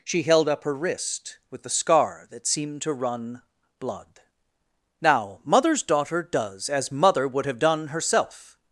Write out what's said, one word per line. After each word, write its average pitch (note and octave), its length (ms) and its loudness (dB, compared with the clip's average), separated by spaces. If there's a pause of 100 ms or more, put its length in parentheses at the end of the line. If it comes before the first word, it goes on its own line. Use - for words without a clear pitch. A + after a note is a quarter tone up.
She E3+ 200 -2
held D#3+ 260 4
up D3 140 -2
her D3 120 -2
wrist - 640 -8 (100)
with B2+ 140 -16
the B2 60 -12
scar C#3 600 2
that A#2 160 -14
seemed D3 360 -4
to D#3 120 -4
run A#2+ 480 -6 (380)
blood. G#2 400 -10 (800)
"Now, A2+ 440 2
mother's C4+ 380 4
daughter D#3+ 400 0
does G#2 480 -6
as C#3 220 -2
mother C#3+ 360 4
would C3+ 180 -4
have B2+ 140 -6
done D#3 280 2
herself!" - 680 -4 (140)